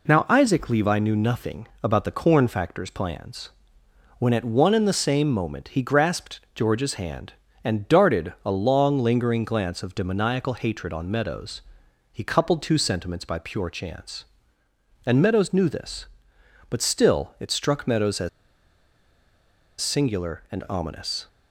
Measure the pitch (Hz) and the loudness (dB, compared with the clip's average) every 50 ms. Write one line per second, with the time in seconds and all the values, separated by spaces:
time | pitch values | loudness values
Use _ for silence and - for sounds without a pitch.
0 | _ - 151 156 - - 220 269 285 226 185 147 - - 120 110 101 101 104 104 | _ 4 4 4 4 4 4 4 6 4 2 0 0 0 0 2 4 4 2 2
1 | 104 107 107 107 107 117 120 - - - 76 - 110 - - - - 107 110 104 | 2 2 2 2 2 0 0 -2 -6 -10 -12 -12 -16 -18 -12 -6 -2 2 2 2
2 | - 98 - - - 170 160 147 127 113 - 101 87 - - - 92 - _ - | 0 -2 -6 0 2 4 6 6 4 2 0 -4 -6 -4 -6 -10 -10 -10 _ -4
3 | 101 87 76 - 50 - 123 - - - _ _ _ _ _ _ _ _ _ _ | -4 -4 -4 -8 -10 -14 -14 -14 -16 -16 _ _ _ _ _ _ _ _ _ _
4 | _ _ - - 123 123 120 113 113 120 110 123 151 190 214 226 214 202 185 - | _ _ -6 -2 0 2 2 0 -2 0 2 4 4 6 4 4 2 2 0 0
5 | - 151 139 143 151 151 127 101 87 78 71 67 - - - 135 123 - 139 147 | 0 0 2 2 2 0 0 -2 -2 -4 -8 -10 -12 -6 -4 -4 -2 2 4 4
6 | 151 175 175 - - - - - _ _ _ - 120 110 110 117 139 139 - - | 4 4 0 -4 -8 -14 -20 -20 _ _ _ -2 2 2 2 0 0 -6 -4 -6
7 | 92 80 71 64 - - - _ _ _ _ _ - 123 110 107 101 _ 156 180 | -6 -8 -8 -10 -12 -16 -20 _ _ _ _ _ -4 -2 -2 -2 2 _ 6 6
8 | 208 180 120 90 80 90 - _ _ 101 98 95 101 127 135 139 139 143 143 139 | 8 6 4 2 -2 -6 -12 _ _ -4 -2 0 2 2 4 4 4 2 2 2
9 | 120 117 120 123 120 120 117 113 110 - 113 110 95 87 92 - - 95 - - | 2 2 2 2 2 0 0 -2 -2 -2 -2 -2 -2 -2 -4 -6 -10 -8 -6 -4
10 | 95 90 95 101 107 117 123 131 - 135 120 - - 117 104 - - 85 90 80 | -4 -2 -2 -2 -2 -2 -2 -2 -4 -6 -6 -2 -4 -4 -4 -4 -8 -8 -8 -6
11 | 85 90 104 113 110 87 65 52 - - - - - - - _ _ _ _ _ | -6 -4 -4 -4 -4 -4 -8 -8 -12 -14 -16 -16 -18 -20 -20 _ _ _ _ _
12 | _ _ _ - 107 - - 170 160 - 180 156 - - 160 147 - - 101 87 | _ _ _ -12 -8 0 0 0 2 2 -2 -2 0 -2 0 0 0 -2 -2 -4
13 | - 90 87 82 - - 85 82 _ - - 110 90 82 - - 98 87 78 - | -4 -8 -8 -8 -8 -8 -8 -8 _ -8 -6 -6 -6 -6 -6 -8 -10 -10 -12 -14
14 | - - - - - _ _ _ _ _ _ _ _ _ _ _ _ _ _ _ | -16 -16 -18 -18 -18 _ _ _ _ _ _ _ _ _ _ _ _ _ _ _
15 | _ 120 120 135 170 214 226 220 185 - - 185 190 147 - - - - - - | _ 2 4 4 4 6 4 4 2 2 2 2 2 2 0 -4 -10 -10 -14 -14
16 | - - - _ _ _ _ _ _ _ _ _ - _ - - - - - - | -16 -18 -20 _ _ _ _ _ _ _ _ _ -10 _ -6 -4 -2 -4 2 4
17 | 254 175 98 73 - - _ _ 117 - - - - 147 143 - - - 117 110 | 4 4 4 2 -2 -8 _ _ -8 -6 -6 -4 -2 -2 -2 -2 -2 -2 0 0
18 | 104 104 98 - 92 85 _ _ _ _ _ _ _ _ _ _ _ _ _ _ | 0 0 -2 -4 -6 -8 _ _ _ _ _ _ _ _ _ _ _ _ _ _
19 | _ _ _ _ _ _ _ _ _ _ _ _ _ _ _ - - - - 143 | _ _ _ _ _ _ _ _ _ _ _ _ _ _ _ -8 -6 -4 0 0
20 | 143 123 104 92 90 85 80 - - _ - 98 - - 98 90 82 78 - - | 0 0 0 -2 -4 -4 -8 -10 -12 _ -10 -10 -8 -6 -4 -4 -4 -6 -8 -10
21 | - - - - - _ _ _ _ _ | -10 -8 -8 -10 -10 _ _ _ _ _